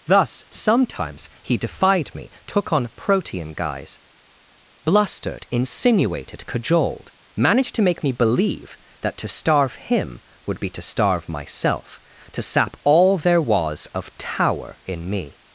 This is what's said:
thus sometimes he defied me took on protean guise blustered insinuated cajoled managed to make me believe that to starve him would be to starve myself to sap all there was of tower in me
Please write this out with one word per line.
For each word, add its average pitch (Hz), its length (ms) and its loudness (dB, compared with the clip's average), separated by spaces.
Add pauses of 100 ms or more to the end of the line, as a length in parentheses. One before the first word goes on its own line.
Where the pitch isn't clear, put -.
thus 175 440 2
sometimes 214 800 0 (120)
he 123 160 0
defied 185 580 0
me - 140 -10 (180)
took - 260 0
on 120 220 0
protean 92 580 -2
guise 71 460 -6 (880)
blustered 175 640 0
insinuated 120 960 2
cajoled 123 680 0 (240)
managed 180 400 2
to 226 60 2
make 180 200 2
me 139 100 0
believe 120 680 0 (240)
that 104 160 -4
to 107 100 -6
starve 143 480 2
him 104 460 -4 (240)
would 98 140 -4
be 95 100 -4
to - 120 -8
starve 95 480 0
myself - 720 -4 (300)
to - 100 -6
sap - 420 0
all 180 340 4
there 175 240 2
was 90 540 0
of - 220 -6
tower 76 680 -2
in 87 260 -6
me 80 300 -6 (160)